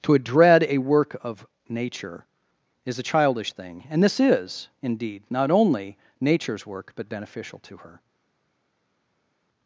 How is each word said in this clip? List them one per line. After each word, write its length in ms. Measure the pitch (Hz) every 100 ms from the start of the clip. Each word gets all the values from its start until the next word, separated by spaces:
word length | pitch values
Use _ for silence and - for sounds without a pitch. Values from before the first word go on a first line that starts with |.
To 140 | - 143
dread 480 | 117 135 170 165
a 140 | 151 139
work 360 | 131 147 143 -
of 240 | 120 107 - _ _
Nature 560 | 117 120 - 90 85 _ _ _ _ _ _
is 120 | - 123
a 60 |
childish 500 | - 160 143 117 98
thing, 320 | - 92 87 131
and 160 | 156
this 160 | 196 -
is, 480 | 269 131 92 - - _
indeed, 400 | 127 110 117 101 _
not 220 | 127 139
only 440 | 190 220 113 98 - _ _
Nature's 460 | 135 165 - 104
work, 280 | - 95 -
but 120 | - 104
beneficial 520 | 107 104 117 104 -
to 180 | - 95
her. 240 | 85 85 _ _ _ _ _ _ _ _ _ _ _ _ _ _ _ _